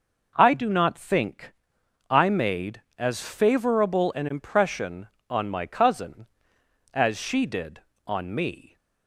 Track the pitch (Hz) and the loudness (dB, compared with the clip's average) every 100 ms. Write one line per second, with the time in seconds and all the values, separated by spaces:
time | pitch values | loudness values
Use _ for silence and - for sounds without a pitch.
0 | _ _ _ - 233 285 233 185 170 - | _ _ _ 4 6 6 0 2 0 -2
1 | - 180 104 - - _ _ _ _ _ | -2 0 0 -6 -20 _ _ _ _ _
2 | _ 135 185 202 110 90 95 110 _ - | _ 4 4 2 0 -2 -6 -10 _ -4
3 | 123 117 - - 214 262 240 226 208 185 | -4 -4 -12 0 2 2 0 0 0 0
4 | 180 - 143 139 - 208 190 - 95 87 | 0 -2 -6 -8 -2 0 0 -2 -8 -8
5 | 104 _ _ 117 104 95 87 - 247 160 | -16 _ _ -4 -2 -6 -8 2 2 2
6 | 85 - 113 _ _ _ _ _ _ 135 | -12 -14 -20 _ _ _ _ _ _ 0
7 | 117 107 - 262 214 101 78 80 _ _ | 0 0 -4 -4 -2 -6 -8 -16 _ _
8 | - 98 90 107 160 - - _ _ _ | -8 -6 -6 -6 -6 -8 -20 _ _ _